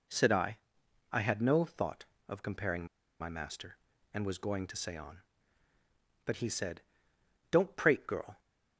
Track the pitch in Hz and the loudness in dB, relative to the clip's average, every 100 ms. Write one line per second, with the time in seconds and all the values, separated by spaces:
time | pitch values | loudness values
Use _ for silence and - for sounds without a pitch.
0 | _ - 123 101 92 110 _ _ _ _ | _ 4 6 6 2 -6 _ _ _ _
1 | _ 120 110 104 120 156 165 - 85 - | _ 0 0 2 4 4 2 -2 -4 -4
2 | - _ - 104 - 98 101 87 85 _ | -20 _ -12 -8 -6 -4 -4 -4 -6 _
3 | _ _ 82 82 76 - 87 - _ _ | _ _ -10 -8 -8 -10 -14 -18 _ _
4 | _ 104 101 90 104 101 92 - - 82 | _ -4 -2 -2 -2 -2 -4 -6 -6 -8
5 | 73 85 _ _ _ _ _ _ _ _ | -12 -16 _ _ _ _ _ _ _ _
6 | _ _ - 113 117 - 92 85 _ _ | _ _ -6 -4 -4 -2 -4 -8 _ _
7 | _ _ _ _ _ 165 190 - 165 135 | _ _ _ _ _ 4 4 4 4 4
8 | - 92 - - _ _ _ | 0 -6 -6 -14 _ _ _